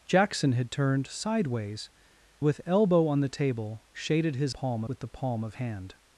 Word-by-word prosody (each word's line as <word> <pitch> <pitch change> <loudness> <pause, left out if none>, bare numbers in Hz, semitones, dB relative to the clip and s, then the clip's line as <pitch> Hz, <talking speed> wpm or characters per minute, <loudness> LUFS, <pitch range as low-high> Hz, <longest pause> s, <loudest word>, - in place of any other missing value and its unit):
Jackson 180 -7 +4
had 120 -1 -1
turned 135 -1 +1
sideways, 120 - -3 0.5
with 150 0 +2
elbow 180 -3 +5
on 145 -1 +2
the 140 - +2
table 115 -7 -3
shaded 160 -2 0
his 140 -2 -1
palm 120 -2 -3
with 130 - -7
the 130 - -8
palm 120 -3 -4
of 110 -2 -10
hand. 105 -7 -8
135 Hz, 165 wpm, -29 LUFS, 115-155 Hz, 0.5 s, elbow